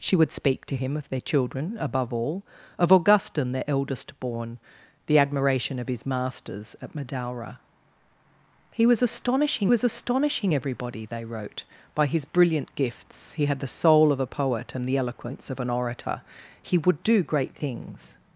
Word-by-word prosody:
She -, -, +2 dB
would 160 Hz, -3 st, +4 dB
speak 135 Hz, -2 st, 0 dB
to 140 Hz, -, -3 dB
him 130 Hz, +3 st, -2 dB
of 150 Hz, -, -8 dB
their 130 Hz, -1 st, -4 dB
children 140 Hz, -, -1 dB
above 130 Hz, -6 st, -2 dB
all, 125 Hz, +11 st, -2 dB, 0.4 s
of 175 Hz, 0 st, +3 dB
Augustine, 185 Hz, -8 st, +5 dB
their 130 Hz, -, -2 dB
eldest 135 Hz, -2 st, -2 dB
born, 115 Hz, -2 st, -5 dB, 0.5 s
the 150 Hz, 0 st, +6 dB
admiration 140 Hz, -2 st, +2 dB
of 125 Hz, -, -6 dB
his 125 Hz, 0 st, -4 dB
masters 125 Hz, -5 st, -4 dB
at -, -, -12 dB
Madaura. 125 Hz, -4 st, -6 dB, 1.1 s
He 230 Hz, 0 st, +3 dB
was 245 Hz, 0 st, +5 dB
astonishing 245 Hz, -1 st, +2 dB
was 240 Hz, -1 st, +4 dB
astonishing 245 Hz, -, +1 dB
everybody, 125 Hz, -5 st, -3 dB
they 115 Hz, +1 st, -7 dB
wrote, 110 Hz, -2 st, -8 dB, 0.3 s
by 150 Hz, -1 st, +3 dB
his 155 Hz, 0 st, -1 dB
brilliant 170 Hz, -3 st, +2 dB
gifts. 130 Hz, -4 st, -4 dB
He 150 Hz, -3 st, +1 dB
had 140 Hz, -2 st, -1 dB
the 135 Hz, -, -4 dB
soul 155 Hz, +1 st, +6 dB
of 140 Hz, -, +1 dB
a 135 Hz, -, 0 dB
poet 130 Hz, -4 st, -3 dB
and 125 Hz, -1 st, -3 dB
the 135 Hz, -, +1 dB
eloquence 125 Hz, +1 st, -4 dB
of 130 Hz, -, -5 dB
an 125 Hz, 0 st, -2 dB
orator; 120 Hz, 0 st, -3 dB, 0.4 s
he 180 Hz, -, +1 dB
would 170 Hz, 0 st, +1 dB
do 225 Hz, -3 st, +5 dB
great 150 Hz, -5 st, -2 dB
things. 135 Hz, -6 st, -7 dB
140 Hz, 170 wpm, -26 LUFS, 125-165 Hz, 1.1 s, the